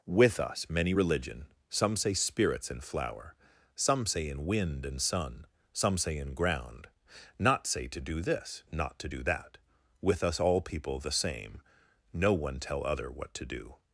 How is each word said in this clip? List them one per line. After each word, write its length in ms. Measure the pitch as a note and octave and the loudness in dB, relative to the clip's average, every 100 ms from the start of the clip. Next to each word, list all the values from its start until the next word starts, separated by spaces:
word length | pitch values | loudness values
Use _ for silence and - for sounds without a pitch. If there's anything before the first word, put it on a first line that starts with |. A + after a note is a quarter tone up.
With 340 | - F2+ B2 F#2 | 2 8 8 8
us 300 | B1+ - - | -4 -4 -2
many 240 | D#2+ F2 | 2 4
religion, 600 | F#2+ F2+ D2 A#1+ A1+ C2+ _ _ | 6 4 2 0 -12 -14 _ _
some 280 | - G#2 G#2+ | 0 2 2
say 180 | G#2+ | 0
spirits 560 | F#2+ - - F#2 B1+ - | 0 -2 2 2 2 -6
in 100 | B1+ | -10
flower, 560 | - D#2 B1 A1 - - _ _ _ | -6 -4 -4 -8 -16 -20 _ _ _
some 320 | - - C3+ A2+ | -2 2 2 0
say 220 | F2 D2+ | -2 -4
in 160 | C#2 | -4
wind 400 | D#2 G#2+ F2 C#2 | 0 0 0 -2
and 160 | C2+ C#2 | -6 -4
sun, 460 | - F#2 C2+ A#1+ - _ _ | -2 -2 -4 -10 -18 _ _
some 240 | - G#2 F#2 | 0 2 2
say 200 | F2 D2+ | 0 -2
in 180 | C#2 | -6
ground. 540 | C2 F2 D2 A#1+ A1 - _ _ - - - | 0 0 0 -6 -16 -20 _ _ -20 -20 0
Not 280 | G#2+ C3+ - | 2 2 0
say 200 | D2 B1 | -4 -4
to 120 | - | -6
do 200 | C2+ D#2+ | -4 -4
this, 420 | F#2+ - - - _ | -2 -2 -4 -16 _
not 280 | D#2 D2 - | -4 -4 -6
to 100 | - | -8
do 160 | B1+ | -4
that. 360 | D2+ D#2+ - - _ _ _ _ | -2 -2 -4 -20 _ _ _ _
With 220 | F#2 G2 | 2 4
us 180 | F2 E2 | 2 4
all 200 | F2 F2+ | 4 4
people 380 | - D2 C#2 C2+ | 2 -6 -4 -4
the 120 | C#2+ | -2
same, 520 | - F2+ A#1+ G1+ G#1+ _ _ _ _ _ | -2 -2 -6 -12 -16 _ _ _ _ _
no 200 | E2 G2 | 0 2
one 260 | F#2 D2 B1+ | 2 0 -6
tell 260 | - C#2 | -4 -4
other 260 | C#2 C2+ B1 | -2 -2 -4
what 220 | C#2 - | -10 -12
to 100 | - | -10
do." 320 | B1+ B1 - - _ | -8 -10 -10 -20 _